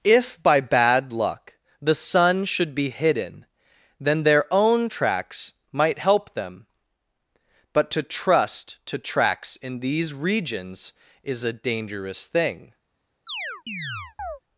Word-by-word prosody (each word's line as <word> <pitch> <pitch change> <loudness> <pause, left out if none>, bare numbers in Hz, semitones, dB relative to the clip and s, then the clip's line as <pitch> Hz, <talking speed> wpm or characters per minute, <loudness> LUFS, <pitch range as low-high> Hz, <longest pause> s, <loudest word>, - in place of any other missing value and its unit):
If 240 -1 +4
by 140 - +6
bad 125 0 +3
luck 115 - -4 0.2
the 150 +2 +2
sun 180 +4 +5
should 175 -5 0
be 140 0 -1
hidden, 155 +5 -2 0.5
then 150 +3 +1
their 150 -1 +5
own 230 +4 +4
tracks 220 - -2 0.2
might 150 +2 +1
help 200 +5 +1
them. 90 0 -9 1.1
But - - +2
to - - 0
trust - - +1
to - - -4
tracks - - +1
in 125 -1 -10
these 150 +4 -2
regions 140 - -3 0.3
is 125 -3 -3
a 115 - -1
dangerous 110 -5 -5
thing. 170 0 -2
150 Hz, 115 wpm, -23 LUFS, 125-175 Hz, 1.1 s, by